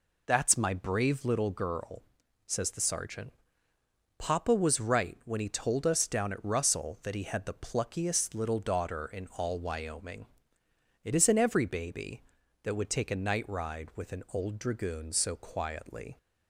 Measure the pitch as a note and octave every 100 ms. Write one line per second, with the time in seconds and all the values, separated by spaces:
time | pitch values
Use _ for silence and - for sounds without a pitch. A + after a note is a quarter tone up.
0 | _ _ - B2 - - G2 F#2+ F#2+ G2
1 | C3 C#3 B2 A2 G#2+ F#2 F#2 E2+ - -
2 | _ _ _ _ - - - - - F2
3 | - - A2 _ _ _ _ _ _ _
4 | _ _ - E3 - A3+ E3+ C3 A2 A#2+
5 | F#2+ - - A2 G#2 - - B2+ E3 D#3+
6 | - A2+ G2+ F#2+ G2+ A#2 C#3+ - D#2 -
7 | G#2 G2+ F#2 G#2+ G2+ - - A#2+ A#2 -
8 | E3+ E3+ - A2 A2+ A2+ G#2+ F2+ E2+ D#2+
9 | D#2 G2+ F#2 - F2 F2+ E2+ D#2+ D#2+ D#2
10 | - G#2 G#2+ _ _ _ _ _ _ _
11 | - D3+ - G#3+ A#3 F#3 A2+ E2+ E2+ -
12 | - A#2+ _ _ _ _ A2+ G#2 G2+ -
13 | A2 G2 G2+ G#2+ - F#2 D#2+ D#2+ D#2+ -
14 | F2 F#2 - G2 G2 G#2+ B2 A2 F#2+ D#2+
15 | D#2+ D#2 - E2+ - - D#2 D#2 - A#1
16 | - - _ _